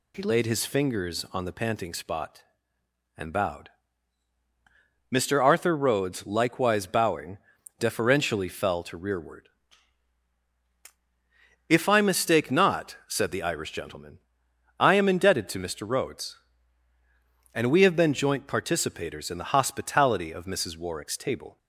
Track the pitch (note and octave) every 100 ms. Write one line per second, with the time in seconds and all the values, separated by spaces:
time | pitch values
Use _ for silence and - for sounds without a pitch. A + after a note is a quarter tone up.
0 | _ - G3 A#2 A2+ A2+ - C#3 C#3+ A2
1 | F2 E2+ - F#2 F2+ - A#2 G#2 F2 -
2 | - E2 D2 - _ _ _ _ _ _
3 | _ - D#2+ F2+ F#2 C#2+ - _ _ _
4 | _ _ _ _ _ _ _ _ _ _
5 | _ B2+ - C#3+ C3 E3+ F3+ D#3 C#3 G#2
6 | F#2 - - G#2+ A#2+ - B2 G#2+ F2+ A#2
7 | A2+ D#2 D2+ G2+ _ _ - _ A#2 -
8 | A2+ C#3 C#3+ G#2+ F#2 - G2 F2 E2+ F2
9 | G2 F#2+ D2 - _ _ _ _ _ _
10 | _ _ _ _ _ _ _ _ - _
11 | _ _ _ _ _ _ _ D#3+ - G#3
12 | G3+ F3 - D#3+ - C3 F#3 E2 - -
13 | _ - F#2+ F#2+ E2+ D#2 D2+ - C#2+ C#2
14 | D2 F2+ _ _ _ _ _ _ C#3+ G3
15 | G3 F#3 G3 D3 F#2+ F#2+ F2+ - G2+ B2+
16 | D#2+ - - - _ _ _ _ _ _
17 | _ _ _ _ _ - A#2 E3+ G3 E3
18 | E3 C3+ C#3 C#3 - A#2 - E3 - -
19 | E2 D2+ - F2 E2+ C#3 B2+ - - -
20 | C#3 G2 E2 D#2+ F2 F#2 F2+ D#2+ E2+ D#2
21 | - - - F#2 D2+ _